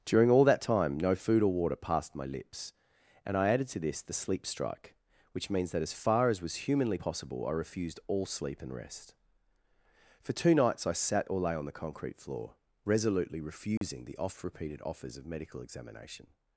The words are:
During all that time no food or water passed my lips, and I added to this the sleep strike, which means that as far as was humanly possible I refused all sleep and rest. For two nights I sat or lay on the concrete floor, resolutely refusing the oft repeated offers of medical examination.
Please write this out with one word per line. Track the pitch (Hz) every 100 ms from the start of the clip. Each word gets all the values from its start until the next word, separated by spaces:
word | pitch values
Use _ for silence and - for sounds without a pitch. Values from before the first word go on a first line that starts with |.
During | - 110 120
all | 127
that | 139 -
time | - 107 78 71
no | 92
food | 95 - 113
or | 104
water | 90 85
passed | 69 - 80 -
my | 71
lips, | 67 67 - - - _ _ _ _ _
and | - 98
I | 98
added | 123 131
to | 95
this | 78 71
the | -
sleep | - - 95
strike, | - - 62 50 - _ _ _ _
which | 90 -
means | 98 90
that | 87
as | 80
far | - 110 110 123
as | 98
was | 85 -
humanly | - 143 120
possible | 92 85 - 67 64 58
I |
refused | 80 78 95 85 - -
all | 98 95
sleep | - 73 71
and | 67
rest. | 62 53 - - _ _ _ _ _ _ _ _ _ _ _
For | -
two | - 170
nights | 156 120 - -
I |
sat | 82 - 101 -
or | 95
lay | 87
on | 80 71
the |
concrete | - 80 76 65 -
floor, | 76 64 57 - _ _
resolutely | 101 107 110 95 87 80
refusing | 76 - 104 107 98 65
the | 62 -
oft | 90 -
repeated | 90 - 78 73
offers | - 82 67 62
of | 67
medical | 80 76 65
examination. | 62 - 58 55 55 - - _ _